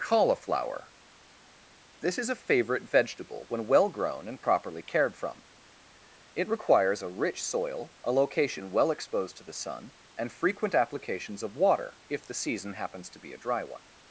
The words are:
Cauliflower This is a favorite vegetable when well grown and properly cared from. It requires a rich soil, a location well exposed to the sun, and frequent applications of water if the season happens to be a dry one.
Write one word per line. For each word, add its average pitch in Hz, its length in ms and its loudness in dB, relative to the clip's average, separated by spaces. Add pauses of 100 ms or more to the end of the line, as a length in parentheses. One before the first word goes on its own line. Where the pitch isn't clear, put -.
Cauliflower 80 920 2 (1080)
This 180 160 0
is 220 100 -4
a 247 80 -2
favorite 123 540 0
vegetable 117 600 0
when 113 180 -4
well 147 200 6
grown 87 400 -4
and 131 140 -10
properly 87 400 0
cared 139 340 0
from. - 300 -8 (880)
It - 160 -2
requires 107 540 4
a 95 40 -6
rich 107 360 -4
soil, 87 600 -4
a 120 80 0
location 135 600 0
well 117 180 4
exposed 104 480 -4
to - 60 -20
the 80 100 -14
sun, 78 400 -10 (240)
and 117 140 -4
frequent 196 420 -2
applications 107 680 -2
of 104 120 -8
water 151 440 2 (100)
if 143 160 -4
the - 80 -12
season 101 400 -4
happens 95 380 -8
to - 80 -20
be 71 120 -14
a 64 60 -12
dry 113 260 -2
one. 64 200 -12 (260)